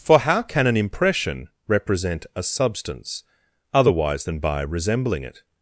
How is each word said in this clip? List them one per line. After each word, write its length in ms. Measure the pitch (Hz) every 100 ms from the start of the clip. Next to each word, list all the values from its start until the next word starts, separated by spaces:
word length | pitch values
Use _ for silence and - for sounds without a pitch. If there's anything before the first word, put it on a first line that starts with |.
For 160 | - 156
how 240 | 147 190
can 240 | 240 151
an 100 | 127
impression 720 | 113 104 - 185 - - 67 73 _ -
represent 580 | 104 - 92 92 82 -
a 60 | -
substance, 800 | - - 131 104 - 64 - - _ _ _ _ _
otherwise 540 | 139 117 82 76 73
than 160 | - 80
by 240 | 78 73
resembling 640 | 71 85 90 117 127 78
it? 180 | 64 - _ _